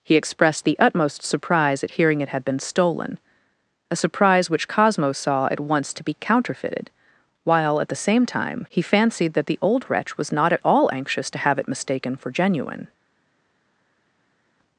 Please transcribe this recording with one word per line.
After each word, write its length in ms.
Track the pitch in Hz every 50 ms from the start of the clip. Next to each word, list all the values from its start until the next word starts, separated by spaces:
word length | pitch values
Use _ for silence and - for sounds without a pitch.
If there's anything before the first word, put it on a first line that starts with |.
| _
He 120 | - 160
expressed 500 | 151 - - - - 170 160 151 - -
the 140 | 156 147 -
utmost 440 | - - - 175 156 143 - - -
surprise 600 | - - 147 - - 180 165 151 143 139 143 -
at 80 | -
hearing 300 | - - 165 156 151 147
it 80 | 143 -
had 160 | - 135 135
been 140 | 135 135 139
stolen, 600 | - - - - 180 175 156 - - - - - _ _ _ _ _ _ _ _ _ _ _ _ _ _
a 60 | 170
surprise 540 | - - 165 - - 208 196 185 180 175 170
which 180 | 165 151 -
Cosmo 440 | - - - 214 220 214 - 147 139
saw 360 | 139 - - 147 139 135 135 135
at 80 | 156 -
once 340 | 147 147 156 147 139 - -
to 100 | - 160
be 120 | 160 - _
counterfeited; 680 | - - 220 254 247 - 131 - - - - - - - _ _ _ _ _ _ _ _ _ _ _
while, 380 | 165 165 165 156 151 151 151
at 80 | 147 -
the 60 | 147
same 300 | - - 202 214 247 247
time, 400 | - - 107 - 71 73 - - -
he 120 | - 185
fancied 520 | 165 - - 202 220 233 - - 175 160 156
that 120 | 156 147
the 140 | - 160 -
old 260 | - 185 233 269 - -
wretch 280 | 117 92 - - -
was 140 | - 147 -
not 200 | 156 151 156 170
at 80 | 170 - -
all 280 | 151 196 269 302 -
anxious 380 | 131 131 135 - - 135 131 -
to 80 | -
have 220 | 131 - 143 139 139
it 80 | -
mistaken 480 | - 131 - - - 135 131 - 127 131
for 160 | 139 - 127
genuine. 560 | 127 - 175 196 185 139 - - - - - - _ _ _ _ _ _ _ _ _ _ _ _ _ _ _ _ _ _ _ _ _ _ _ _ _ _ _ _ _ _ _ _ _ _ _ _ _